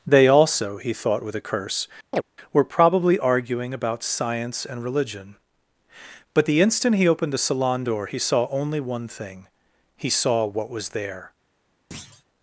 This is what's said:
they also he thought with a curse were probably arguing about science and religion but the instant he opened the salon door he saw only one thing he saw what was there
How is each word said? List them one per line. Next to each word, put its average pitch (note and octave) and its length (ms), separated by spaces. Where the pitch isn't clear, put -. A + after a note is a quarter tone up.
they C3+ 220
also C3 500
he A2+ 160
thought A2+ 300
with G#2+ 120
a G#2 60
curse - 460
were C#3+ 120
probably F3 540
arguing B2+ 560
about A#2 300
science A#2 600
and A#2+ 180
religion A2 540
but D#3 120
the D3+ 140
instant A3 360
he F#3 120
opened D#3+ 240
the C3+ 60
salon B2+ 460
door A2 240
he C3 120
saw B2 320
only D3 300
one A#2+ 280
thing F#2+ 380
he C3 140
saw A#2 340
what G#2+ 240
was A2 220
there G2 400